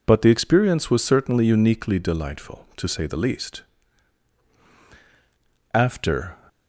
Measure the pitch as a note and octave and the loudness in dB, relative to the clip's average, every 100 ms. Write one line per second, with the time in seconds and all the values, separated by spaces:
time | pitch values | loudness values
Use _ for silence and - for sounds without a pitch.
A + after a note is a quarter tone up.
0 | - A2 A2+ A#2 - F3 G#3 E3 - A#2+ | 4 4 6 2 2 2 2 -2 0 -2
1 | - C3+ C3+ B2 A2+ A2 A2 A2 - F#2+ | 2 0 2 0 2 4 2 0 -2 -2
2 | F2+ E2 C#2+ C#2+ - - - - - - | -2 -4 -6 -12 -16 -20 -20 -10 -8 -6
3 | D#2+ D2+ B2 - - - _ _ _ _ | -6 -4 -4 -6 -12 -16 _ _ _ _
4 | _ _ _ _ _ _ _ _ _ - | _ _ _ _ _ _ _ _ _ -20
5 | _ _ _ _ _ _ _ A2 B2 - | _ _ _ _ _ _ _ 0 0 -2
6 | - C#2 F2+ - _ _ | -4 -4 -6 -16 _ _